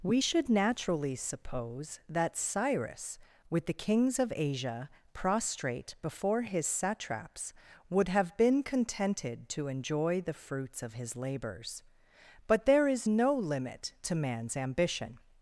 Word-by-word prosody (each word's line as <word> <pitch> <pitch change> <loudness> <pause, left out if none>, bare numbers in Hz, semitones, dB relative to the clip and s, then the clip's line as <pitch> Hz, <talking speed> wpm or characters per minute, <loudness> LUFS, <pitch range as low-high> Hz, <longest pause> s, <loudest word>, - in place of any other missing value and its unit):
We 220 +8 +4
should 310 +2 +4
naturally 195 - +2
suppose 125 +4 -7
that 165 0 0
Cyrus, - - -1 0.3
with 170 +1 0
the 170 - -1
kings 245 - +3
of 255 -2 +2
Asia 130 -4 -3 0.2
prostrate 185 - -1
before 195 +8 0
his 185 -9 -1
satraps, 195 +4 -2 0.4
would 195 +1 +4
have 195 0 +2
been 255 +5 +6
contented 200 - -1
to 150 -2 -3
enjoy 150 +7 0
the 165 - -4
fruits 135 -4 -7
of 120 -2 -8
his 120 0 -7
labors; 125 -4 -6 0.6
but 220 0 +5
there 285 +1 +8
is 240 -5 +2
no 235 +6 +5
limit 145 - -3
to 180 - -1
man's 125 -7 -2
ambition. 130 -3 -1
170 Hz, 130 wpm, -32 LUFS, 130-220 Hz, 0.6 s, there